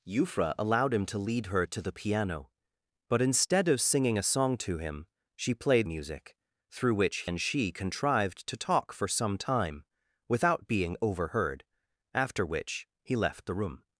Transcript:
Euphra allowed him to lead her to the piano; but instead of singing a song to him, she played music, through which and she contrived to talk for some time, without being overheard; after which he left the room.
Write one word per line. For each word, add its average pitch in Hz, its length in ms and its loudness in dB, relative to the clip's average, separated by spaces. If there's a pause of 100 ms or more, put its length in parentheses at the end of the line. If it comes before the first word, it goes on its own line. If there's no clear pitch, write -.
Euphra 95 500 0
allowed 117 360 2
him 101 140 2
to 107 120 -4
lead 110 280 -2
her 92 200 2
to - 140 -8
the 90 100 -4
piano; 98 580 -2 (580)
but 120 140 2
instead 170 460 2
of 139 120 4
singing 127 380 2
a 98 60 0
song 131 340 2
to 87 220 -4
him, 76 260 -6 (300)
she - 180 -2
played 117 340 4
music, 78 540 -6 (340)
through 123 240 2
which - 340 2
and 87 160 -2
she 117 300 0
contrived 101 760 -2
to - 120 -8
talk - 360 0
for - 140 -4
some 98 320 0
time, 87 460 -2 (440)
without 165 380 2
being 90 340 0
overheard; 90 600 -2 (500)
after 127 320 0
which - 420 -6 (160)
he 131 120 -2
left 92 320 -2
the 92 80 -4
room. 90 300 -6 (160)